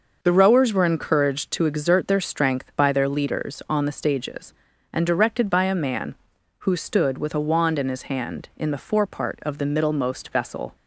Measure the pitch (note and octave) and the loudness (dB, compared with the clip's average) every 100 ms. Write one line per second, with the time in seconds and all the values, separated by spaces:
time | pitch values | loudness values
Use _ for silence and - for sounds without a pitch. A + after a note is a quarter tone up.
0 | _ _ F3 F3+ G3 B3 B3+ G3 F3 E3 | _ _ 2 6 8 6 4 2 2 0
1 | - D3+ C#3+ C#3 - - D#3+ D3+ D3 F3+ | 2 2 2 0 -8 -2 0 0 2 2
2 | - G3 - - C#3 B2+ - - C#3+ C#3 | 2 -2 -2 0 0 0 -4 0 2 2
3 | C#3 C#3+ C#3+ - C#3+ - - D3 C#3+ - | 0 0 -2 -4 -6 -10 -4 -2 -2 -2
4 | D3+ C#3 - - - _ _ _ _ - | -2 -2 -4 -12 -16 _ _ _ _ -4
5 | E3+ E3+ A3 - G#3 F#3 F#3+ F#3+ C#3 A#2+ | 0 2 0 0 0 0 0 0 -2 -4
6 | - - _ _ _ _ - F3 - G3+ | -6 -12 _ _ _ _ -2 -2 0 0
7 | C#3+ C3+ D3+ D3+ D3+ E3 E3 D3+ C3 B2+ | 0 0 -4 -2 0 2 2 0 -2 -4
8 | - C3+ A#2+ - - - D#3 C#3 - G#3+ | -6 -6 -4 -8 -12 -6 -4 -4 -2 0
9 | G3+ - A#2+ - D3+ C#3+ C#3+ D3 D#3 D3+ | 0 -4 -6 -4 -8 -4 -2 0 0 0
10 | B2+ C3 - B2+ - - - _ | -2 -4 -4 -4 -4 -8 -10 _